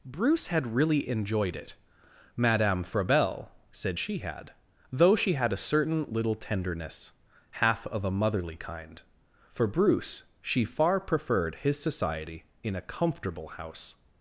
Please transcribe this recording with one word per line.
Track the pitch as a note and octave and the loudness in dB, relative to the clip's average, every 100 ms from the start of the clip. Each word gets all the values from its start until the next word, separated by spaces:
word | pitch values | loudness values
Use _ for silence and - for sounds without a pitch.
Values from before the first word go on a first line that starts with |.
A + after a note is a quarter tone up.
Bruce | C3 C3+ A#3+ E4 - | -12 0 2 4 2
had | E3+ B2+ | 0 2
really | A2+ D#3+ D3+ B2 | 2 4 2 2
enjoyed | A2+ G2+ A2 G2 | -2 0 0 0
it. | D2+ - - _ _ - - - | -2 -12 -16 _ _ -20 -20 -12
Madame | - A#2+ A2 G#2 F#2 | 0 2 4 4 2
Frabelle | F2+ G#2+ F#2 D3 G2+ - - - _ | 0 -2 2 2 2 -2 -12 -18 _
said | - F#3+ F3 | -6 -4 -4
she | - G3 | -4 -6
had; | F2+ D2 - - _ _ _ | -6 -8 -14 -20 _ _ _
though | B2+ F3 | 6 6
she | G#3 G3+ | 6 2
had | C#3+ B2 | 2 2
a | A2+ | 2
certain | - D3+ D3+ D#3+ - | 2 2 2 -2 -2
little | A2 A2+ G#2+ | -2 0 -2
tenderness, | - G2 F2+ E2 D#2 - - _ _ _ _ | -2 -2 -2 -4 -6 -8 -10 _ _ _ _
half | - A2+ A2 - | 0 0 0 -4
of | G#2+ F#2+ | -4 -2
a | |
motherly | F#2+ G#2+ G#2 E2+ D#2+ | 0 0 0 -4 -8
kind, | - E2 D#2+ D#2+ _ _ _ _ _ | -10 -10 -12 -18 _ _ _ _ _
for | - A2 | -2 0
Bruce, | B2+ G3+ B2+ - - - _ | 4 4 4 0 -6 -10 _
she | - C3 | -2 0
far | A2 - D#3+ F#3+ | 0 2 2 2
preferred | - D3+ - G#2+ E2 | 0 -2 2 0 0
his | D#2 C#3 C#3+ | -2 -2 0
society | D#3 - F2 D#2+ D#2 E2 _ _ | -2 -2 -2 -4 -8 -12 _ _
in | A2 | -6
a | F#2 | -6
comfortable | - - E3+ - F#2+ E2+ D#2 | -8 -2 -2 0 -6 -6 -12
house. | - D#2+ - - - _ _ | -10 -10 -8 -10 -12 _ _